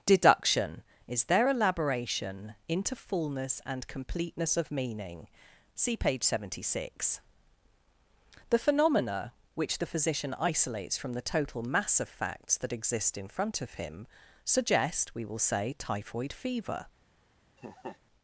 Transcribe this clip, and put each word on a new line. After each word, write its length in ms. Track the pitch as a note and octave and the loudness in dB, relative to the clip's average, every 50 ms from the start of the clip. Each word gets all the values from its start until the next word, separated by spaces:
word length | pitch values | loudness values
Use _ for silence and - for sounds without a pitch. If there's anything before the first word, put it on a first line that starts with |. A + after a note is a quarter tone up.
| _ | _
Deduction 720 | - G3 F3+ - D#3 - - - - - A#2+ G2+ D#2+ E2 G#2+ - _ - _ - | 8 6 10 10 8 8 8 4 2 2 2 0 -2 -6 -12 -14 _ -20 _ -10
is 180 | - B2 A#2 - | -4 -4 -4 2
their 220 | - E3+ G3+ A#3+ | 2 4 4 4
elaboration 1080 | C4+ C#4 A#3+ A3 F#3+ F3+ - D#3 C#3+ C3 B2 A#2+ - - - - G2+ F#2+ G2 G2+ A2 A2 - _ | 4 2 4 2 2 2 2 0 0 0 0 -2 -4 -4 -4 -4 -6 -8 -8 -10 -12 -14 -14 _
into 280 | - E3 F#3 G3+ - B3+ | -2 0 0 0 -2 -4
fullness 640 | - - - G3+ F3 D#3+ D3 C#3 C3+ C3 C3+ - - - | -6 -4 -2 0 0 0 0 0 -2 -2 -2 -4 -6 -4
and 220 | - C3+ C3 - | -6 -6 -6 -6
completeness 720 | - - C3+ C3 - - E3+ E3+ E3+ _ - E3 D#3 - | -6 -8 -8 -4 -4 -2 -2 -2 -4 _ -2 -2 0 0
of 140 | E3+ D#3 - | 0 0 0
meaning 560 | - C#3+ B2+ B2 A2 G#2+ G2+ F2 F2 E2 - - _ - - - - - _ _ _ | -2 -2 -2 -2 -4 -6 -6 -8 -10 -12 -14 -18 _ -20 -20 -20 -20 -20 _ _ _
(see 200 | - - B3 A#3 | -4 -2 -2 0
page 280 | - - D#3+ C3+ B2 - | 2 2 0 0 2 0
seventy 580 | - B2 G#2+ G#2+ F#2 - F#2 - - - G2+ | 0 0 0 -2 -6 -8 -6 -6 -4 -4 -4
six). 400 | D#2+ - _ - - - - - _ - _ _ _ _ _ _ _ _ _ _ _ _ _ _ _ _ _ _ _ _ - - - - | -6 -6 _ -4 -4 -4 -4 -6 _ -20 _ _ _ _ _ _ _ _ _ _ _ _ _ _ _ _ _ _ _ _ -20 -20 0 2
The 100 | A#3 A#3 | 2 4
phenomena 760 | - - C#4+ C#4+ D4+ E4 D4 G3 C3 A2 G2 G2 F#2 A#2+ - _ _ _ _ | 4 2 4 6 4 6 4 2 2 0 -4 -4 -6 -8 -12 _ _ _ _
which 240 | D#3 D#3+ - - | -2 -2 -2 0
the 80 | - E3+ | -4 -4
physician 500 | - - D#3+ C#3+ E3 D3 - - C3+ C3 - | -2 -2 0 0 0 0 0 -4 -4 -4 0
isolates 560 | D3+ F3 D#3 - - C3+ A2+ G#2 F#2 - - | 0 0 2 0 0 0 -2 -4 -4 -4 -6
from 160 | - - B2+ | -4 -4 -4
the 100 | A#2+ B2 | -4 -4
total 400 | - - - D#3+ D3 - - B2 | -4 -2 0 0 0 0 -4 -6
mass 380 | A2+ A#2+ D3 F#3+ G3+ - - - | -4 0 0 0 0 2 0 -2
of 80 | - | -2
facts 480 | - - - G#2+ F#2 - - - - - | -4 -4 -6 -6 -6 -6 -10 -2 -2 0
that 140 | - - A#2+ | 0 0 -4
exist 460 | B2 A2+ A2+ - A#2+ A2 - - - | -4 -4 -2 -2 -2 0 0 -2 -2
in 100 | - G2 | -4 -10
front 320 | F#2+ - - G3+ A3 - - | -6 -4 -2 -2 -2 -2 -6
of 140 | C3+ - - | -6 -6 -6
him 340 | - E2+ D2+ D#2 F2+ A2 - - - - - - - _ | -8 -8 -6 -8 -12 -14 -14 -18 -20 -20 -20 -20 -10 _
suggest, 680 | - - B3+ A#3 - G3+ B2 A#2+ D#3 - - - - - | 0 2 2 4 4 4 4 4 2 0 -4 -4 -4 -4
we 120 | A#2+ A2+ | -8 -6
will 140 | G#2+ G#2+ A2+ | -6 -2 -2
say, 360 | - - A2 G2+ G#2 A#2+ C#3 | 0 0 2 0 0 -2 -4
typhoid 540 | _ - - G#2+ G#2 G#2 - - A#2 B2+ C#3+ | _ -4 -2 -2 -4 -4 -6 -6 -4 -4 -6
fever. 540 | - - - B3+ B3+ A#3+ G3 - - - - - _ _ _ _ _ _ _ _ _ _ _ _ _ _ - A2 G2+ - - B2+ - _ _ _ _ _ | -8 -6 -6 -4 -4 -2 -2 -4 -6 -6 -8 -12 _ _ _ _ _ _ _ _ _ _ _ _ _ _ -16 -16 -16 -12 -12 -14 -14 _ _ _ _ _